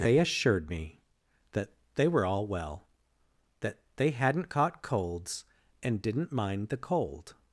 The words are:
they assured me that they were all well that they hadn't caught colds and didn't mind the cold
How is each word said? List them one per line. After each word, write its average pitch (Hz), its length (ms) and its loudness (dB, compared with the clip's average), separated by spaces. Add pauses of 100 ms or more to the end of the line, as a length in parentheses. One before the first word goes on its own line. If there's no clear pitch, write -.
they 117 160 6
assured 110 540 2
me 80 320 -8 (500)
that 101 180 -4 (260)
they 139 120 4
were 151 180 4
all 98 220 0
well 82 400 -6 (720)
that - 200 -4 (180)
they 147 140 2
hadn't 135 380 0
caught 151 320 0
colds 87 640 -4 (380)
and 113 180 0
didn't 120 300 -2
mind 104 380 -2
the 139 80 -4
cold 95 580 -4 (180)